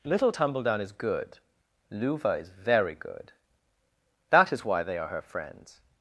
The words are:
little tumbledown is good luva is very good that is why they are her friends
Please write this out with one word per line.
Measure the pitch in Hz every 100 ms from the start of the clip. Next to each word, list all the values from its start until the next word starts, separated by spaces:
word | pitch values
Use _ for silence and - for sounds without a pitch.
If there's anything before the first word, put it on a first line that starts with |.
little | 143 202 254
tumbledown | 202 147 131 117 107
is | 98
good | - 113 82 - - _ _ _ _ _
luva | 104 123 151 110 80
is | 85
very | 95 110 117 92
good | 76 - 50 - _ _ _ _ _ _ _ _ _ _
that | 160 185
is | 127
why | 113 87
they | 85 87
are | 80
her | 85
friends | - 87 76 - - - _ _